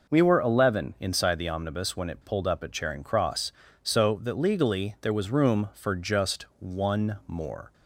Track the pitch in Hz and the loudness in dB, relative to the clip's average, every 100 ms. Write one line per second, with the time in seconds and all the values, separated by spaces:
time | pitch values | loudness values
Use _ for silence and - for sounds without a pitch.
0 | _ 151 175 175 123 117 131 104 73 - | _ 4 6 6 4 6 4 4 -4 -6
1 | 95 90 92 85 85 80 80 76 95 - | -4 0 0 0 -2 -4 -6 -6 -6 -6
2 | 87 - - 101 92 82 80 - 80 71 | -8 -8 -6 -4 -2 -4 -6 -6 -6 -8
3 | 69 110 82 - - _ - _ - 117 | -2 0 0 -4 -10 _ -20 _ -2 2
4 | 107 107 117 104 180 208 131 95 101 - | 4 2 -4 -2 0 2 2 2 -4 -4
5 | 110 107 95 139 135 107 101 - 104 92 | -2 -2 -2 2 4 2 -2 -4 -4 -4
6 | 90 104 92 - - _ 95 92 98 104 | 0 0 0 -4 -12 _ -10 -2 0 0
7 | 107 104 - 85 76 53 - _ | -2 -4 -8 -8 -8 -10 -14 _